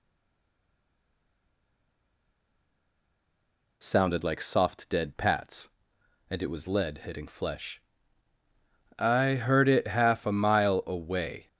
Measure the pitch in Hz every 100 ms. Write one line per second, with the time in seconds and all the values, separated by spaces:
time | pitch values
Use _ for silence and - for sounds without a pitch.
0 | _ _ _ _ _ _ _ _ _ _
1 | _ _ _ _ _ _ _ _ _ _
2 | _ _ _ _ _ _ _ _ _ _
3 | _ _ _ _ _ _ _ _ - 104
4 | 92 85 82 78 - 104 90 - - 90
5 | 78 - 104 78 - - - _ _ _
6 | _ _ _ 92 85 78 80 101 82 76
7 | - 73 76 - 85 71 - - _ _
8 | _ _ _ _ _ _ _ _ _ -
9 | 113 123 135 135 117 135 135 131 - 107
10 | 120 113 107 101 104 107 104 95 - 90
11 | 80 92 82 - -